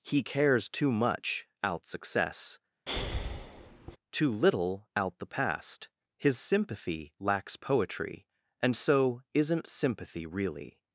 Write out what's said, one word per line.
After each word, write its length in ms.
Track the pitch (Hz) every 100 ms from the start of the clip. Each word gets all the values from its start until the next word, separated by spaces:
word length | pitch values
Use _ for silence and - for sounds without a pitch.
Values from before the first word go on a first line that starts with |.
He 220 | - 143
cares 460 | 117 139 147 123 -
too 220 | - 143
much 560 | 110 117 - - - - _
out 220 | 101 85
success, 720 | - - - 107 85 - - - _ _ - - - - - - - - - - - - _
too 200 | - 151
little 560 | 104 170 107 87 98 _ 107
out 220 | 95 _
the 80 | -
past. 640 | - 123 80 - - - _ _ _
His 200 | 143 127
sympathy 760 | - 202 214 110 - 80 73 _
lacks 360 | 98 101 - -
poetry, 720 | - 139 92 - - - _ _ _ _
and 140 | 127 120
so 460 | - 139 131 123 _
isn't 340 | 143 151 165 -
sympathy 580 | - 139 104 92 87 82
really. 560 | 92 98 73 62 _ _